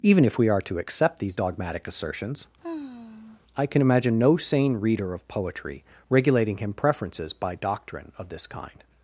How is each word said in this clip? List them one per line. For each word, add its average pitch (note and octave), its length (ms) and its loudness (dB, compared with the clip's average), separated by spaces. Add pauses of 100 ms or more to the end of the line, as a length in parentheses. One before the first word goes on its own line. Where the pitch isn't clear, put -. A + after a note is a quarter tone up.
Even G3 220 8
if - 140 2
we A2+ 100 4
are G2 120 2
to F2 180 -6
accept - 400 0
these G2 160 -6
dogmatic F2+ 520 -6
assertions, F2+ 640 -6 (1080)
I C#3+ 80 0
can C#3+ 160 2
imagine B2+ 380 4
no C#3+ 180 6
sane C#3 380 0
reader G2+ 400 -2
of - 120 -16
poetry D#2+ 560 -8 (280)
regulating B2+ 480 4
him G2+ 160 -6
preferences F#2+ 580 -2
by F#2 220 -6
doctrine D#2+ 640 -8
of F#2 100 -12
this E2+ 160 -8
kind. - 380 -16 (200)